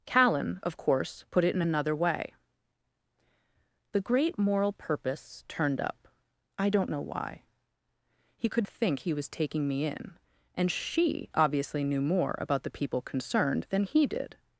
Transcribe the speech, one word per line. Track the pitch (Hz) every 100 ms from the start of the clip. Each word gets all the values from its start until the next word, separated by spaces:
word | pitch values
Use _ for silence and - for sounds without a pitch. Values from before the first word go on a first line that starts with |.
Callan, | - 254 247 147 - 180
of | 180 -
course, | - 135 175 - -
put | 180
it | 170
in | 185
another | 170 156 147 151
way. | 170 156 - _ _ _ _ _ _ _ _ _ _ _ _ _ _ _ _
The | 202
Great | 196 247 320 -
Moral | 202 202 202
Purpose | - - 151 139 139 - - -
turned | - 147 139
up, | 50 - _ _ _ _ _ -
I | 202
don't | 196 175
know | 147
why. | 143 - - - _ _ _ _ _ _ _ _ _ _
He | 220
could | - 202
think | - 208 139
he | 180
was | 147 143
taking | - 151 156 143
me | 135
in | 151 - - - _ _ _
and | - 180
she | - - - 349 - -
obviously | - 156 143 143 147
knew | 143 139
more | 143 147 139 -
about | - 139
the | -
people | - 143 131
concerned | - 131 - 226 143 151 -
than | 196
he | 202 302 294
did. | - - - _